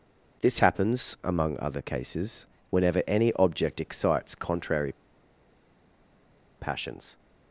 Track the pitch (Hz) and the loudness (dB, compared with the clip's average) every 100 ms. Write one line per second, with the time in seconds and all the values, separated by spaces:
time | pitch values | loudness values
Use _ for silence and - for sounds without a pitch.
0 | _ _ _ _ 123 - 98 - 101 120 | _ _ _ _ 2 6 4 4 0 0
1 | - - - 87 80 73 73 69 - 65 | -2 -4 -2 0 0 -2 -4 -6 -6 -6
2 | 64 80 101 - - _ _ 92 90 87 | -4 -4 -4 -6 -10 _ _ 2 4 2
3 | - 104 117 - 92 - 80 - 78 - | 2 2 2 4 2 2 -2 -2 -6 -2
4 | 92 76 - - - 85 - 78 71 - | 0 0 -2 -8 -4 -4 -2 -2 -2 -8
5 | _ _ _ _ _ _ _ _ _ _ | _ _ _ _ _ _ _ _ _ _
6 | _ _ _ _ _ _ - 65 - 52 | _ _ _ _ _ _ -6 -6 -8 -10
7 | - - _ _ _ | -16 -18 _ _ _